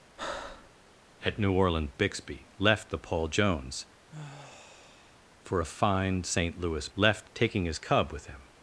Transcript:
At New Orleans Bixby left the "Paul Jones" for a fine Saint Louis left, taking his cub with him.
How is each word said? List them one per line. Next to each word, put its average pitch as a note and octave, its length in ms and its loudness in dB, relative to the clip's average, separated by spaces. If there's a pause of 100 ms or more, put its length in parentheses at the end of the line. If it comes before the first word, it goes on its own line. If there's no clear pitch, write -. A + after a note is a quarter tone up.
(1200)
At - 160 -2
New G2 140 4
Orleans E2+ 460 4
Bixby - 580 -4
left G#2 320 2
the - 80 -6
"Paul E2 320 -2
Jones" D#2 560 0 (1600)
for F2+ 180 0
a D#2 60 -2
fine F#2+ 580 2
Saint E2+ 340 0
Louis E2 360 -4
left, G2+ 400 2
taking A2 300 2
his D#2+ 160 -4
cub G#2+ 320 0
with - 140 -12
him. - 180 -18 (180)